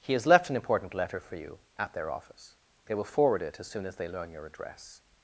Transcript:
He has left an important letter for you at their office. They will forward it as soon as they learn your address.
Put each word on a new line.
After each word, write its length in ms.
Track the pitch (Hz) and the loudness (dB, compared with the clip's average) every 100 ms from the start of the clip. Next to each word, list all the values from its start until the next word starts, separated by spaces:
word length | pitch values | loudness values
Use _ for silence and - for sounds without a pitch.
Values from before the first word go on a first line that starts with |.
He 120 | - | 0
has 120 | 131 | 0
left 240 | 131 175 175 | 8 8 8
an 60 | |
important 400 | 127 - 104 92 | -4 2 0 0
letter 260 | 95 90 95 | -4 -4 -4
for 160 | - 87 | -10 -12
you 220 | 78 - _ - | -12 -16 _ -8
at 160 | 104 | -6
their 160 | 90 80 | -4 -4
office. 460 | 69 - - - _ _ _ - | -6 -8 -20 -20 _ _ _ -4
They 80 | |
will 100 | 104 | -4
forward 380 | 101 - 143 98 | -2 4 4 4
it 160 | 78 - | -2 -8
as 80 | - | -10
soon 180 | 107 95 | -8 -8
as 120 | - | -8
they 100 | 87 | -8
learn 240 | 90 85 | -8 -10
your 140 | 80 78 | -12 -14
address. 560 | - - - - - _ _ | -12 -14 -14 -20 -20 _ _